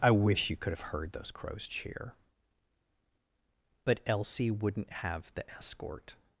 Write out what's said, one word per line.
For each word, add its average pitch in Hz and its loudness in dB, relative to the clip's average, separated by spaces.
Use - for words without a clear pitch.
I 123 8
wish 101 6
you 87 0
could 92 -2
have 85 -6
heard 80 -6
those - -8
crows - -8
cheer. - -8
But 120 4
Elsie 113 2
wouldn't 104 0
have 82 -6
the - -6
escort. - -10